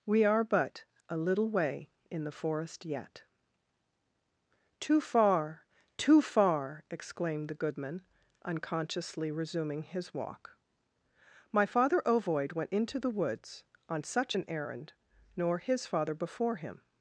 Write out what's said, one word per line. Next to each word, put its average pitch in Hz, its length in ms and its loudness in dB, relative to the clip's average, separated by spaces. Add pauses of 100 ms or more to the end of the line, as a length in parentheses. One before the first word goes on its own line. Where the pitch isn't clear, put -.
We 214 200 6
are 214 180 4
but 190 400 2 (260)
a 170 80 -2
little 190 320 2
way 151 400 0 (200)
in 160 140 -4
the 151 80 -4
forest 160 540 -4
yet." 143 360 -6 (1600)
"Too 302 200 4
far! 185 680 2 (300)
too 302 240 8
far!" 156 680 2
exclaimed 156 600 -6
the 156 120 -8
goodman, 147 440 -4 (400)
unconsciously 160 840 -4
resuming 156 540 -4
his 180 300 -8
walk. - 440 -10 (920)
"My 208 140 4
father 277 420 2
ovoid 165 460 0
went 160 180 -4
into 220 260 -2
the 254 140 -2
woods 160 540 -4 (240)
on 156 160 -4
such 247 320 -2
an 190 120 -2
errand, 139 460 -8 (420)
nor 175 220 0
his 254 300 -2
father 156 260 -2
before 208 440 -4
him. 147 260 -12 (180)